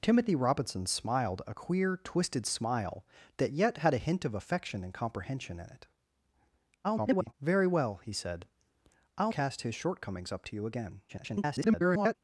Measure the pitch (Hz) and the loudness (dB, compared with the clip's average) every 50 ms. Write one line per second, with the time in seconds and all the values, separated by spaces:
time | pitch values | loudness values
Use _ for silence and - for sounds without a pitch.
0 | - - 233 240 233 220 180 135 127 120 143 - 131 - - 95 92 87 - - | 4 6 6 6 6 4 2 4 4 4 4 2 0 -2 -4 -4 -2 -2 -2 -2
1 | - 113 120 131 123 98 92 92 - - 107 - - - 175 185 190 190 185 180 | -2 0 0 2 2 0 -2 -4 -6 -10 -10 -10 -2 -2 0 2 2 0 0 -2
2 | _ - - 175 175 - - 131 107 - - - 117 113 123 117 101 85 - - | _ -2 0 0 0 2 -2 -2 -2 -2 -4 -2 0 0 0 0 0 -4 -6 -8
3 | - _ _ - - - _ - 135 113 139 151 202 233 226 - 151 160 139 113 | -14 _ _ -20 -20 -20 _ -2 0 0 2 2 2 2 2 2 2 2 4 4
4 | - 147 175 185 - 135 104 98 - - 175 180 - - - 101 90 92 - - | 2 0 0 0 0 -4 -4 -4 -4 -2 -4 -4 -4 -6 -8 -6 -6 -8 -6 -4
5 | 120 113 - 104 87 - 135 135 - - 90 85 82 - - - - _ _ _ | -6 -4 -4 -6 -6 -6 -6 -6 -6 -10 -10 -12 -12 -14 -16 -20 -20 _ _ _
6 | _ _ _ _ _ _ _ _ _ _ _ _ _ _ _ _ - 196 220 214 | _ _ _ _ _ _ _ _ _ _ _ _ _ _ _ _ -2 -2 0 2
7 | 214 233 262 185 - - _ _ 139 151 185 196 190 185 180 165 135 110 101 92 | 2 2 2 2 2 -2 _ _ 0 2 4 4 4 6 4 4 2 2 -2 -6
8 | - 110 101 - - 87 87 85 92 _ _ _ _ _ _ _ _ _ _ _ | -10 -8 -8 -6 -4 -4 -6 -6 -10 _ _ _ _ _ _ _ _ _ _ _
9 | _ _ _ - 202 220 226 - 139 139 - - - 117 110 - - 170 185 - | _ _ _ -2 -2 -2 0 0 -2 -2 -4 -4 -6 -6 -6 -2 -4 -4 -4 -4
10 | - - 95 90 90 - 101 92 - - - 104 104 113 113 123 113 90 95 98 | -8 -8 -8 -8 -6 -6 -8 -8 -8 -10 -8 -6 -6 -6 -6 -6 -8 -8 -12 -16
11 | _ _ - 98 - - 113 143 202 147 139 - 127 214 220 202 175 180 180 202 | _ _ -16 -14 -8 -4 -4 -2 -2 0 -2 0 2 2 4 4 6 4 6 6
12 | 202 220 233 _ | 4 4 4 _